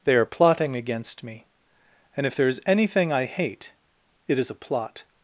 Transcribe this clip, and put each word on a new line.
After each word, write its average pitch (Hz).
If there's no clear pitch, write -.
They 135
are 117
plotting 160
against 117
me; 110
and 139
if 131
there 135
is 131
anything 196
I 131
hate -
it 135
is 123
a 113
plot." -